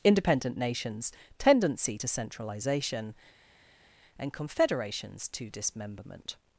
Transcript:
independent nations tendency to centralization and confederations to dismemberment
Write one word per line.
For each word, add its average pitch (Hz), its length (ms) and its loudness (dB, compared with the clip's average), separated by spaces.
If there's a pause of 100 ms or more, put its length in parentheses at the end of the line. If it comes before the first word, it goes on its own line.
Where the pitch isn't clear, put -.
independent 202 540 4
nations 127 540 -4 (260)
tendency 180 600 4
to 123 100 -6
centralization 110 1080 -4 (1040)
and 139 120 -4
confederations 117 960 -2
to 113 200 -10
dismemberment 101 880 -8 (220)